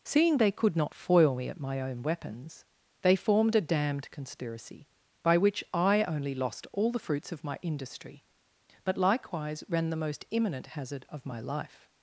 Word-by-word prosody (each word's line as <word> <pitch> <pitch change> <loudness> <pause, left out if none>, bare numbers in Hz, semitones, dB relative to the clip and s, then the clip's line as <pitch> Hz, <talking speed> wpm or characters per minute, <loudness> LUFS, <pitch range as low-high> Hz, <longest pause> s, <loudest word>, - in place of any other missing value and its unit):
Seeing 315 0 +4
they 220 -5 +5
could 210 -2 +1
not 150 -3 0
foil 165 -7 +5
me 125 0 -4
at - - -9
my 135 -1 -4
own 130 -2 -5
weapons, 155 -2 -6 0.4
they 185 0 +7
formed 220 +3 +3
a 220 - +7
damned 150 -4 -1
conspiracy, 130 -1 -10 0.4
by 170 0 +6
which 205 +3 +3
I 195 +4 +4
only 145 -6 -3
lost 130 -3 -4
all 215 +4 +1
the 240 - -2
fruits 150 -6 -4
of 165 -2 -8
my 145 -2 -5
industry, 150 -7 -7 0.6
but 185 0 -1
likewise 175 -6 0
ran 165 -2 0
the 165 - -2
most 155 -2 -4
imminent 220 - -1
hazard 140 -3 -8
of 145 -3 -11
my 125 -4 -7
life. 110 - -7
160 Hz, 180 wpm, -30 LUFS, 140-195 Hz, 0.6 s, they